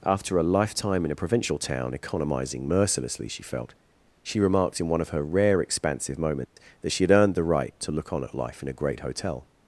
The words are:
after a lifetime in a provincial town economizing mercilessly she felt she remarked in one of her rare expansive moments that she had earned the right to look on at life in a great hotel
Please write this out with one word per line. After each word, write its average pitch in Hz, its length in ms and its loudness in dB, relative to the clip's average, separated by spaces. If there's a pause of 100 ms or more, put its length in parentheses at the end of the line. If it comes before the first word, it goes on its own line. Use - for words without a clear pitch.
after 95 360 2
a 82 40 4
lifetime 95 640 2
in 78 60 -2
a 73 40 -2
provincial 92 440 0
town 64 340 -4
economizing 67 760 -4
mercilessly 80 580 0
she - 160 -12
felt - 320 -8 (480)
she - 160 -4
remarked 95 400 2
in 82 100 -2
one 82 120 2
of 80 80 -2
her 73 160 -2
rare 95 360 4
expansive 69 560 -4
moments 76 440 -4 (220)
that 80 80 -4
she - 120 0
had 90 80 4
earned 101 240 8
the 85 80 0
right 76 380 0
to - 100 -6
look 76 220 -4
on 73 100 -4
at 62 120 -10
life 62 280 -6
in 67 60 -6
a 65 100 -8
great 71 220 -2
hotel 65 480 -6 (180)